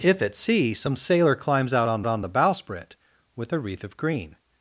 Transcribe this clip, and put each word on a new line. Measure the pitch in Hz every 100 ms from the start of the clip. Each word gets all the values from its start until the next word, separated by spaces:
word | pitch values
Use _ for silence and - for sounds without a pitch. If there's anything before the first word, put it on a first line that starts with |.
If | 175 190
at | 101
sea, | - - 226 123
some | 107 151
sailor | 135 - 175 165
climbs | 135 - 135 127
out | 127 117
on | 110 110
on | 113
the | 95
bowsprit | 107 180 180 - 92 - - _ _ _
with | - 113
a | 165
wreath | 107 92
of | 101 -
green. | 156 147 78 73 _ _